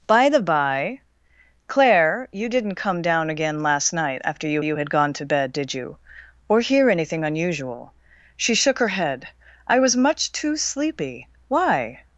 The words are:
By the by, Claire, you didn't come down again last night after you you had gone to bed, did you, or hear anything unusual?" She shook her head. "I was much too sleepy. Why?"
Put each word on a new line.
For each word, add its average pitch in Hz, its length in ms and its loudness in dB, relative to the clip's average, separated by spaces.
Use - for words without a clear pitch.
By 240 220 6
the 285 120 4
by, 151 600 0
Claire, 226 640 4
you 214 180 -6
didn't 214 240 -2
come 180 300 -4
down 165 260 0
again 156 320 -4
last 147 320 0
night 151 320 -4
after 156 220 -6
you 151 160 -2
you 151 160 -2
had 147 120 -6
gone 147 260 0
to 147 120 -10
bed, 139 260 0
did 139 220 -6
you, 127 240 -10
or 214 120 4
hear 269 280 4
anything 165 360 0
unusual?" 151 680 -4
She - 180 0
shook 262 240 2
her 226 120 0
head. 165 360 -4
"I 254 140 4
was 262 160 2
much 254 360 0
too 302 240 -4
sleepy. 180 680 -6
Why?" 196 560 0